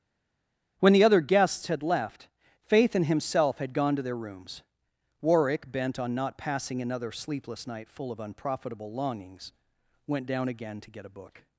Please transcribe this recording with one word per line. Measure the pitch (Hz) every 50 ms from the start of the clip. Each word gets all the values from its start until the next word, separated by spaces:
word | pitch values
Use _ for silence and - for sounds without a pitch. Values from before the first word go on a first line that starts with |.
| _ _ _ _ _ _ _ _ _ _ _ _ _ _ _ _
When | - 196 196
the | 196 202
other | 220 214 180
guests | 147 123 185 202 190 170 - - -
had | - 170 139
left, | 147 160 180 143 113 101 - _ - _ _ _ _ _ _ _ _
Faith | _ 214 214 247 220 -
and | 196 165
himself | 143 165 151 - - - 175 156 139 120
had | - 143 127 131
gone | 147 143 143 143
to | 139
their | 127 127 123
rooms, | 120 113 104 98 92 92 - - - _ _ _ _ _ _ _ _ _ _ _ _
Warwick, | - 156 170 165 147 131 147 156 - 131
bent | 123 131 127 131 127 -
on | 123 120 120
not | 127 135 131 -
passing | - - 151 143 131 - - 127 127
another | 123 120 127 123 117 113
sleepless | - - - - 151 139 - - 113 - -
night | 127 117 110 113 _
full | _ - 143 127
of | 113 104
unprofitable | 110 104 101 - - 143 135 131 - 123 117 101 107 104
longings, | 110 127 143 139 120 104 92 92 95 92 - - _ _ _ _ _ _ _ _ _ _ _
went | - 147 139 131
down | 127 131 131 127 127
again | 120 113 117 107 104 104
to | - -
get | 107 110 98
a | 98
book. | 101 98 92 95 _ - _ _ _